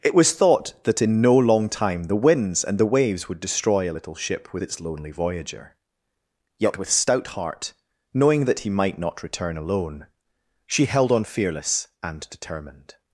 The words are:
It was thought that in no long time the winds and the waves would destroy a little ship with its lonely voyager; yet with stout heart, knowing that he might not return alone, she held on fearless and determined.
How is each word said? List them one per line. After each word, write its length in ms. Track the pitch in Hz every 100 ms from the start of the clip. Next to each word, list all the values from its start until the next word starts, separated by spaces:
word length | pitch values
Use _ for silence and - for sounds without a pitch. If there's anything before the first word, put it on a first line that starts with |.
It 120 | 156
was 180 | 180 160
thought 400 | - 190 151 - -
that 180 | - -
in 200 | 110 110
no 140 | 123 127
long 320 | 120 110 107
time 360 | - 104 87
the 100 | 85
winds 480 | 101 135 160 98 85
and 160 | - 98
the 60 | 110
waves 420 | 131 127 92 -
would 100 | 85
destroy 500 | 95 - 113 98 90
a 40 |
little 240 | 80 -
ship 380 | 78 - 85 -
with 100 | 90
its 200 | 92 -
lonely 300 | 82 76 76
voyager; 640 | 76 87 87 73 - - _ _ _ _ _ _ _ _ _
yet 200 | 110 -
with 140 | 92
stout 380 | - - 127 -
heart, 440 | - 82 - - _ _ _ _
knowing 320 | 131 143 151
that 160 | 131 -
he 80 | 107
might 300 | 98 98 -
not 240 | 85 -
return 340 | 85 - 87 80
alone, 500 | 78 98 80 73 - _ _ _ _ _ _
she 200 | - 143
held 260 | 135 127
on 100 | 120
fearless 640 | 107 - 95 76 - - - _
and 260 | 87 80 -
determined. 640 | - - 80 73 69 67 - _